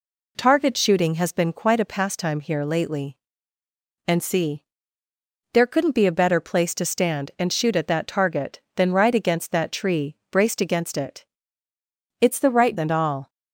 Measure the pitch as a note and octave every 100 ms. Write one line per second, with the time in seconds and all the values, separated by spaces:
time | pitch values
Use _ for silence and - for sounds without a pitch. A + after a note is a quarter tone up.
0 | _ _ _ - B3 C#4+ C#4+ - - F#3+
1 | E3 D#3+ F3 - E3 - A3 A3+ G3+ -
2 | F#3+ - E3 D3+ C#3+ D3+ D3 E3 E3 D3+
3 | C#3 - _ _ _ _ _ _ _ _
4 | - E3+ - F#3+ D#3+ D3 _ _ _ _
5 | _ _ _ _ _ A#3 A#3+ D#4+ E4 B3
6 | G3 E3 F3+ E3+ - F#3 F3 - F3 -
7 | F3 D3 C#3 - F3+ - A#3+ F#3 D#3 D#3+
8 | - - F#3+ D#3+ C3+ - _ - F#3 F#3
9 | A3 A#3+ F3 E3+ - E3+ D#3+ - G3 E3
10 | C#3+ - _ F#3 A3+ - F3+ E3+ E3+ -
11 | C#3 - _ _ _ _ _ _ _ _
12 | _ _ A#3+ - C#4 A#3+ A#3+ G#3 D#3 D#3+
13 | D#3 C#3 C#3 _ _